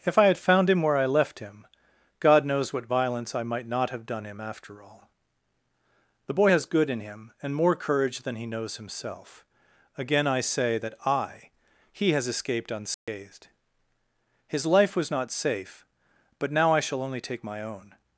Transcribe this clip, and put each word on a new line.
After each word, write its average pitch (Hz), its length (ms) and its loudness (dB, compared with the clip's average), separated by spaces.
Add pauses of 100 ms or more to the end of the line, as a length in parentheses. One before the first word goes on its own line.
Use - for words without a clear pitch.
If - 140 2
I 214 80 8
had 185 120 6
found 185 320 4
him 180 120 4
where 151 160 2
I 135 80 2
left 139 340 0
him, 104 280 -16 (520)
God 151 240 8
knows 139 300 -2
what 120 120 -6
violence 123 500 -2
I 117 80 -4
might 120 240 -6
not 123 240 -2
have 117 160 -10
done 110 180 -8
him 104 160 -14
after 107 400 -14
all. 101 280 -20 (1160)
The 143 60 -6
boy 196 180 4
has 175 160 4
good 156 260 2
in 117 100 -4
him, 107 300 -14 (120)
and 143 120 -4
more 170 200 4
courage 135 460 0
than 120 160 -6
he 117 100 -8
knows 113 300 -8
himself; 98 680 -14 (520)
again 143 300 0
I 131 140 2
say 117 380 -2
that 113 160 -8 (100)
I 135 460 -4 (400)
he 196 220 0
has 127 160 0
escaped 117 420 -4
unscathed. 104 800 -10 (960)
His 151 180 -6
life 190 300 4
was 165 160 -2
not 131 220 -4
safe, - 520 -4 (540)
but 139 140 -4
now 160 200 4
I 156 60 4
shall 135 240 -4
only 131 160 -6
take 120 240 -10
my 107 180 -10
own. 104 360 -12 (200)